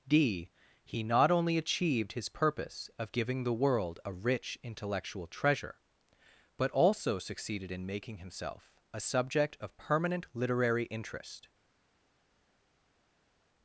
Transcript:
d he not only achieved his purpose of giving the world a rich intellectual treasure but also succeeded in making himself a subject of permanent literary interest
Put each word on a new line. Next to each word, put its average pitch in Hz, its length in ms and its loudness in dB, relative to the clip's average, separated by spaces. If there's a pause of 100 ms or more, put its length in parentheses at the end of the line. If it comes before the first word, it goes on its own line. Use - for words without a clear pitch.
d 127 420 4 (340)
he 117 200 -4
not 120 260 6
only 170 300 4
achieved 135 540 0
his 113 140 -4
purpose - 680 -2
of 110 140 -6
giving 123 320 -2
the 120 100 2
world 113 520 2
a 98 80 -4
rich 117 500 -2
intellectual 101 640 -4
treasure - 540 0 (760)
but 131 140 0
also 139 480 4
succeeded 95 520 -6
in 92 140 -4
making 101 340 -6
himself - 540 -10 (200)
a 110 80 -6
subject 135 580 0
of - 180 -10
permanent 170 600 0
literary 120 500 2
interest - 640 -10 (2250)